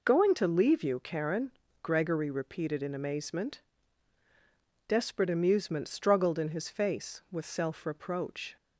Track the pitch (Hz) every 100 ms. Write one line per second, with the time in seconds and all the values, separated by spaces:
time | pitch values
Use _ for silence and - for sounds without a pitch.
0 | - 277 403 359 175 170 240 320 147 127
1 | - 160 151 196 269 _ _ _ - 160
2 | 165 160 147 135 135 - 156 147 143 139
3 | 143 147 - 165 240 - _ _ _ _
4 | _ _ _ _ _ _ _ _ - 220
5 | - - 185 170 175 202 - 151 - -
6 | 202 196 180 160 156 160 - - 208 135
7 | - - _ 175 - - 165 156 160 151
8 | - 180 160 - - - _